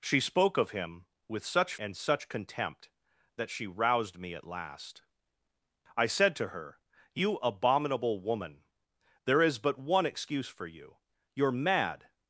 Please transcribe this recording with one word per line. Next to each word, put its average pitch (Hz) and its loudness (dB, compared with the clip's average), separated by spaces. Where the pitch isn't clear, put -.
She - 0
spoke 185 2
of 117 2
him, 87 -6
with 107 -6
such 180 0
and 101 -6
such - 0
contempt, 101 -6
that 113 -6
she 110 -8
roused 104 0
me 90 -8
at 78 -12
last. 82 -12
I 117 4
said 190 2
to 95 -4
her, 78 -10
'You 185 0
abominable 123 2
woman, 90 -4
there 143 6
is 147 4
but 139 0
one 170 2
excuse 139 -4
for - -12
you 78 -18
you're 135 2
mad! 131 0